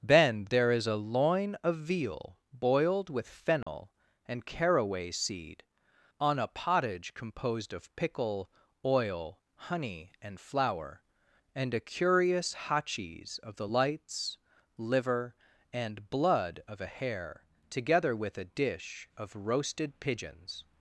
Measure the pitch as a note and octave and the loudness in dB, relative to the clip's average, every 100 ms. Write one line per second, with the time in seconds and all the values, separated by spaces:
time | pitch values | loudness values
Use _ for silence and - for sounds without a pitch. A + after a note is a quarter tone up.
0 | G#2+ D3+ D3 A2 G2 B2 A#2+ A#2+ A2 G#2+ | 8 8 8 2 2 4 6 4 2 0
1 | G#2+ B2 D3 F#3 G3+ G3+ E3+ E3 D3+ F#3 | 0 2 4 2 -2 -2 -2 -2 -2 -2
2 | A#2+ D#2+ - - _ B2+ B2 C3+ E3 G3 | -2 -4 -12 -18 _ 0 4 6 4 2
3 | F3+ B2+ - - - D#3+ A#2 D2+ - _ | -2 -4 -4 -4 0 2 0 -10 -14 _
4 | _ _ - B2 - - E3+ D#3+ G#2 F#2 | _ _ -8 -8 -8 0 4 4 4 0
5 | F2 - - F#2 D#2 - _ _ _ _ | -4 -4 -4 -4 -10 -14 _ _ _ _
6 | _ _ D3 C#3+ A2 - - F3 B2+ F2+ | _ _ 2 2 -2 -2 2 2 2 -4
7 | - - A2+ - B2 A2+ G#2+ F2+ - - | -10 -10 -12 -4 -2 -2 -4 -10 -10 -6
8 | E3+ - A2+ G2+ F#2 _ _ _ C3 C3 | -4 -2 -2 -2 -6 _ _ _ 2 2
9 | A2 F2 D#2+ F2 _ _ - F3 B2+ E2+ | 2 -2 -6 -12 _ _ -6 -4 -4 -8
10 | E2 _ G#2 F#2+ - C#3 C3 F2+ C#2+ - | -14 _ -14 -14 -4 0 0 0 -8 -14
11 | _ _ _ _ _ C3+ C3 A#2 - - | _ _ _ _ _ -4 -2 -2 -4 0
12 | F3+ F3+ F3+ F3+ E3+ - - D3+ - - | 4 6 4 2 -2 -8 -2 -2 -2 -8
13 | F2 E2 - - A2+ G2+ G#2 A#2+ C#3 D#3 | -8 -12 -14 -14 -14 -8 0 2 2 0
14 | - - - - _ _ _ - A2+ C3 | -10 -8 -8 -10 _ _ _ -10 0 0
15 | B2+ A#2+ A#2+ _ _ _ _ B2 A2+ G#2 | 2 -2 -2 _ _ _ _ -6 -6 -8
16 | G#2 C3+ E3+ D3 F2 D#2 - G2+ F#2 - | -6 2 4 4 0 -8 -14 -10 -10 -6
17 | C3 G2+ E2 - _ _ _ - A#2+ E3+ | -4 -4 -8 -12 _ _ _ -6 2 2
18 | E3 A2+ G#2 - F#2+ - C3+ F2 - - | 2 0 -4 -6 -8 -2 -2 -2 -10 -14
19 | - - G#2 G#2+ G2+ B2+ C#3+ - D3+ - | -16 -14 -12 -6 0 0 0 -4 -6 -4
20 | C#3 A#2 D#2+ D#2 F2 - - _ | -4 -4 -8 -14 -14 -14 -14 _